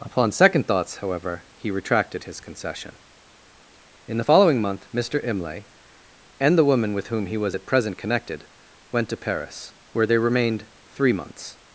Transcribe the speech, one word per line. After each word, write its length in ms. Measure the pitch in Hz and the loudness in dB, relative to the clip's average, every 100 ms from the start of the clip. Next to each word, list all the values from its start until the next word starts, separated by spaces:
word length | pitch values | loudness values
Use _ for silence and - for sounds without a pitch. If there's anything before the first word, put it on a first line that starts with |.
Upon 280 | - - 113 | -2 2 2
second 360 | - 190 165 113 | 6 6 6 0
thoughts 300 | 95 85 - | 0 -2 -6
however 460 | 98 90 90 87 - | -6 -4 -6 -8 -12
he 140 | - 110 | -10 -6
retracted 540 | 95 - 117 101 90 | -6 0 0 0 -8
his 180 | - 85 | -10 -16
concession. 520 | - 85 87 78 - - _ _ - - - - - - - - - | -16 -10 -10 -10 -14 -18 _ _ -20 -20 -20 -20 -20 -20 -20 -20 -6
In 100 | 113 | -4
the 60 | |
following 400 | 117 170 190 131 | 4 6 6 4
month, 260 | 104 98 - | 0 -4 -6
Mister 260 | 123 117 147 | -6 -2 -4
Imlay, 460 | 120 101 82 87 104 - - - - - - - | -2 -4 -4 -10 -14 -20 -20 -20 -20 -20 -20 0
and 180 | 135 175 | 2 4
the 80 | |
woman 280 | 143 127 107 | 4 4 2
with 160 | 101 - | -2 -2
whom 180 | 113 95 | -4 -2
he 100 | 107 | -2
was 200 | 104 | -2
at 100 | 92 | -4
present 320 | - 131 110 92 | 0 0 0 -6
connected, 480 | 107 117 - 76 - - - - - | -2 -2 -2 -10 -12 -20 -20 -20 -4
went 160 | 120 110 | -4 -2
to 80 | 113 | -6
Paris, 560 | - 85 73 - - - - | -4 -4 -6 -14 -18 -20 -8
where 140 | 120 110 | -2 2
they 120 | 117 | 4
remained 480 | 117 123 117 107 - - - | 4 2 0 -2 -8 -20 -20
three 240 | - 135 | 0 2
months. 440 | 98 73 - - - - | 2 -4 -16 -18 -18 -20